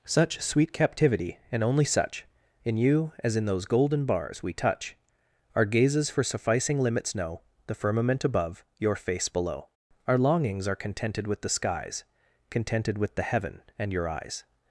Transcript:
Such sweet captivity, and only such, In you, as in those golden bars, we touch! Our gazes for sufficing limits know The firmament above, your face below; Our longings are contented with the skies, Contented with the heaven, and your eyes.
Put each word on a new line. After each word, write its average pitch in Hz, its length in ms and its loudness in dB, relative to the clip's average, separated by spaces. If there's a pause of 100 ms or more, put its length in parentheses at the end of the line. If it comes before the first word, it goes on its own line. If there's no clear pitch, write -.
Such - 360 0
sweet - 320 2
captivity, 113 640 0 (140)
and 113 120 0
only 135 220 4
such, - 400 -2 (380)
In 117 120 -2
you, 147 380 2 (100)
as 113 120 0
in 110 100 0
those 95 200 0
golden 143 400 2
bars, 90 360 -2
we 90 100 -4
touch! - 460 -2 (580)
Our 110 100 4
gazes 135 440 2
for - 140 0
sufficing 127 560 0
limits 120 340 0
know 82 280 -6 (260)
The 107 80 -6
firmament 117 500 0
above, 98 400 -2 (140)
your 107 160 2
face - 340 -4
below; 85 400 -4 (380)
Our 127 100 4
longings 127 500 2
are 98 80 0
contented 104 520 -6
with 104 140 -2
the 95 80 -4
skies, - 540 -4 (460)
Contented 110 480 0
with 104 160 -2
the 95 100 -2
heaven, - 380 -4 (160)
and 101 160 -4
your 85 160 0
eyes. - 340 -8 (260)